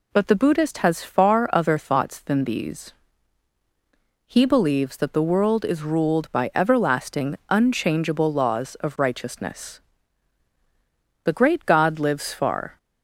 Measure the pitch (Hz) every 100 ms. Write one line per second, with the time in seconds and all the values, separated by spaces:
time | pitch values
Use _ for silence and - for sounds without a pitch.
0 | _ 202 202 202 277 311 311 - 180 165
1 | - - 190 220 240 170 165 156 - 135
2 | - - - 139 123 110 76 - - _
3 | _ _ _ _ _ _ _ _ _ _
4 | _ _ _ 240 262 277 160 139 135 -
5 | 147 156 165 185 208 220 - 165 151 160
6 | 156 160 156 127 127 - 190 254 170 127
7 | - 147 135 165 _ 202 247 247 175 156
8 | 165 156 156 147 127 113 131 - 156 -
9 | 135 120 - - 92 - - - _ _
10 | _ _ _ _ _ _ _ _ _ _
11 | _ _ - 156 254 339 - 156 160 156
12 | 147 147 - - 131 57 - _ _ _